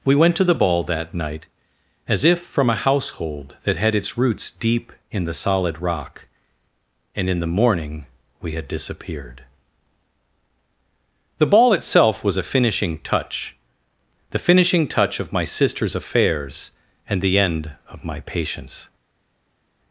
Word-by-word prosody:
We 135 +1 +4
went 165 +3 +5
to - - +4
the 175 -2 +3
ball 85 - +2
that 80 -1 -4
night 80 -2 -6 0.6
as - - +1
if 175 +1 +6
from 140 -7 0
a 115 -3 -1
household 80 - -2
that - - +1
had 110 +1 +2
its 100 0 -2
roots 125 -3 +1
deep 115 +1 -2 0.2
in 95 -5 -3
the 85 - -4
solid 90 -5 -1
rock, 85 -4 -5 0.9
and 95 - -1
in 90 -1 0
the 85 0 -3
morning 80 - 0 0.3
we 80 - -6
had 80 -3 -6
disappeared. 60 -1 -8 1.9
The 155 - +4
ball 230 +8 +7
itself 110 - +4
was 100 -3 0
a 95 - 0
finishing 105 - 0
touch - - -3 0.8
the - - -1
finishing 175 -3 +5
touch - - 0
of - - -7
my - - +1
sister's - - 0
affairs 70 -4 -1 0.4
and 100 - 0
the 95 +1 +3
end 80 -6 0 0.2
of - - -16
my - - -6
patience. - - -6
95 Hz, 145 wpm, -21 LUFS, 80-130 Hz, 1.9 s, ball